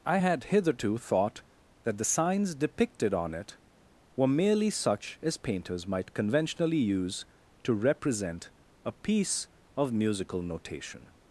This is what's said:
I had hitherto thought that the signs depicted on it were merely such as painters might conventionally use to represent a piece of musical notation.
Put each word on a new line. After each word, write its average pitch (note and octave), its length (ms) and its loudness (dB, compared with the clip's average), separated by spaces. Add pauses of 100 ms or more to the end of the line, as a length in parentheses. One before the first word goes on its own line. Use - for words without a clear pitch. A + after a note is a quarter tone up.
I E3 120 4
had F3+ 300 2
hitherto C#3+ 520 2
thought G#2 460 0 (400)
that G#2+ 140 -2
the G#2+ 80 -2
signs F#3 520 0
depicted C#3+ 580 0
on E2+ 200 -2
it E2 240 -10 (580)
were C3 120 4
merely G#3 420 2
such - 520 -2
as D#3+ 160 -2
painters F2+ 500 -4
might F#2 260 -4
conventionally D#3 640 0
use G2 480 0 (380)
to B2 100 0
represent G#2 800 -2 (340)
a B2 60 -4
piece - 560 -2 (280)
of C3+ 180 0
musical G#2 480 0
notation. E2 680 -10 (200)